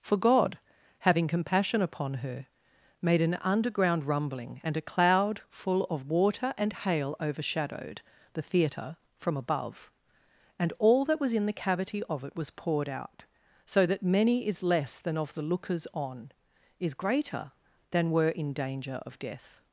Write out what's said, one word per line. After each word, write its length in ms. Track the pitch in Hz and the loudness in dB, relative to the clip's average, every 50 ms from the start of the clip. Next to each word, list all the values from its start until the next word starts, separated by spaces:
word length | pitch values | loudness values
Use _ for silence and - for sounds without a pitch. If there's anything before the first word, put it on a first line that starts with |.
For 160 | _ - 220 | _ 0 0
God, 400 | 190 - 233 254 254 190 - - - _ _ _ _ _ _ _ _ | 4 4 4 6 6 4 2 -2 -10 _ _ _ _ _ _ _ _
having 280 | - 190 165 170 170 | 4 4 4 4 2
compassion 540 | 147 165 175 160 - 190 190 202 - - 220 | 2 0 -2 0 2 0 0 2 2 0 0
upon 340 | 190 160 - - 143 135 139 | 0 -2 -2 -6 -4 -4 -4
her, 320 | 123 127 135 123 127 131 _ _ _ _ _ _ _ _ _ _ _ | -4 -6 -6 -8 -8 -12 _ _ _ _ _ _ _ _ _ _ _
made 200 | - 165 170 156 | 2 2 4 4
an 140 | 165 165 175 | 4 2 0
underground 680 | - - 185 196 220 226 247 208 - 190 175 170 165 139 | 0 0 0 2 2 0 0 2 2 2 2 2 0 0
rumbling 560 | 139 147 147 151 143 135 127 117 120 120 127 - | 0 0 0 0 -2 -4 -6 -8 -10 -12 -6 -4
and 120 | 160 147 | -4 -4
a 60 | 160 | -4
cloud 600 | - - - - 175 175 185 190 202 208 214 - - _ | -6 -2 2 4 6 6 6 4 4 0 -2 -6 -10 _
full 360 | - - - 190 185 190 190 | -20 -8 -2 0 0 0 0
of 220 | - 170 139 131 | 0 -4 -6 -2
water 460 | 139 160 170 190 208 208 - - 262 - | 0 2 4 4 2 2 0 -4 -4 -2
and 160 | - 208 214 - | -2 -4 -4 -4
hail 420 | - - 196 175 151 139 135 - - | -4 -2 0 0 0 0 -2 -4 -2
overshadowed 800 | 160 151 143 - 151 - - 160 147 143 - - - - - - _ _ _ _ _ _ _ | -4 -4 -4 -4 -6 -4 -2 -2 -4 -4 -6 -10 -10 -12 -12 -14 _ _ _ _ _ _ _
(the 80 | 165 | -8
theater) 560 | 151 - - 180 165 143 - - 110 131 165 _ _ _ _ | -6 0 2 2 2 2 0 -6 -10 -10 -12 _ _ _ _
from 220 | _ - 175 156 | _ -4 -4 -2
above, 540 | 139 123 - 156 135 123 110 - - - - _ _ _ _ _ _ _ _ _ _ _ _ _ | -2 -2 -2 -2 -2 -2 -6 -10 -12 -20 -20 _ _ _ _ _ _ _ _ _ _ _ _ _
and 160 | - 180 165 - _ | -2 -2 -2 0 _
all 260 | 214 214 240 262 269 | 6 6 6 6 4
that 140 | 285 311 311 | 2 0 0
was 140 | 285 247 226 | 2 0 2
in 120 | 220 208 | 2 0
the 80 | 208 214 | 0 -2
cavity 480 | - - 196 185 175 190 - - 202 202 | -2 0 0 0 0 -2 -4 -4 -6 -4
of 200 | - 165 131 131 | -4 -4 -4 -4
it 120 | 143 _ | -8 _
was 140 | 170 151 - | -6 -8 -8
poured 400 | _ - - 170 156 147 143 139 | _ -6 -2 0 0 0 0 -2
out, 360 | 135 131 - - _ - - _ _ _ _ _ _ _ _ | -6 -8 -10 -12 _ -20 -20 _ _ _ _ _ _ _ _
so 200 | - - 202 185 | 0 4 4 4
that 180 | 165 196 - | 4 2 0
many 440 | - 180 185 196 220 233 240 247 - | 2 2 4 4 4 4 2 2 0
is 160 | 208 180 - | -2 -4 -2
less 380 | 185 175 175 160 139 - - - | 0 2 2 2 0 -2 -8 -6
than 160 | - 175 156 | -4 -4 -2
of 180 | 160 156 143 - | -2 -4 -4 -6
the 80 | 165 | -6
lookers 440 | 151 156 175 185 - - 180 165 - - | -2 -2 -2 -4 -2 -4 -4 -4 -4 -8
on 380 | - 165 143 131 127 123 113 117 _ _ _ _ _ _ _ _ _ _ | -6 -6 -6 -6 -8 -12 -14 -18 _ _ _ _ _ _ _ _ _ _
is 160 | 185 165 135 | -6 -4 -4
greater 560 | - 185 196 240 294 294 - - 127 - 139 _ _ _ _ _ _ _ _ | -2 -2 0 0 0 -2 -4 -6 -8 -8 -10 _ _ _ _ _ _ _ _
than 200 | - 175 170 165 | 0 0 0 2
were 180 | 160 165 160 160 | 2 2 2 2
in 240 | 165 - 151 143 | 0 -2 -4 -4
danger 480 | 135 - 135 131 135 135 127 135 131 - - | -4 -4 -4 -4 -6 -6 -8 -8 -8 -8 -10
of 140 | 135 - _ | -12 -12 _
death. 420 | - 120 101 - - - - _ _ _ | -10 -10 -10 -12 -16 -20 -20 _ _ _